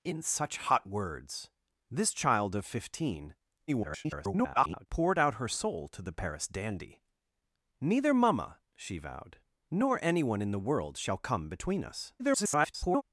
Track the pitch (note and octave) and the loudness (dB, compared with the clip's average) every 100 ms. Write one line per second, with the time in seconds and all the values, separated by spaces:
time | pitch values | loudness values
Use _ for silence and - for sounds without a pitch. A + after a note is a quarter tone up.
0 | F3 D#3+ - - D3+ - - B2+ G2 G#2 | -6 -4 -2 -2 -2 -4 4 4 4 -4
1 | F#2 C#2 C2+ - - _ _ _ _ A#2 | -4 -6 -10 -14 -14 _ _ _ _ -2
2 | G#3+ - D3 A2 G#2 F2+ - A#2+ - - | -2 2 4 4 2 -2 -4 -8 -8 -4
3 | D#3+ D#2+ C#2+ - _ _ - C3 G2+ D2+ | -4 -4 -10 -16 _ _ -2 -2 0 -4
4 | - D3 G3 F#3+ B3+ - C#3+ E3+ - - | -6 -4 -2 0 2 2 2 -2 -6 0
5 | E3+ F3 D3 A2 A#2+ - A3 G#3 C#2+ - | 2 4 2 0 -4 -2 -2 -4 -8 -8
6 | F#2 E2 F2 D2+ - G2 G#2+ F#2+ D2+ - | -8 -4 -6 -6 -6 -4 -4 -6 -8 -18
7 | _ _ _ _ _ _ _ _ C#3 B3 | _ _ _ _ _ _ _ _ 2 4
8 | D4 B3+ A#3+ B2 - - _ _ - F2 | 6 6 6 4 -2 -12 _ _ -8 -8
9 | C#2+ C2 - - _ _ _ F3 C4+ B3+ | -8 -10 -14 -20 _ _ _ 0 2 2
10 | E3+ F3 C3+ G#2 G#2 G2+ G2+ C#3+ D2+ C#2+ | 4 4 4 2 2 0 2 0 0 -4
11 | - G2 - A2 D#2 F2+ - G3 - - | -4 -2 0 -2 -2 -6 -2 -2 -4 -10
12 | - _ C4 C4+ G3+ D3 D3+ - - C#4 | -14 _ 0 2 2 2 2 0 0 0
13 | - | 0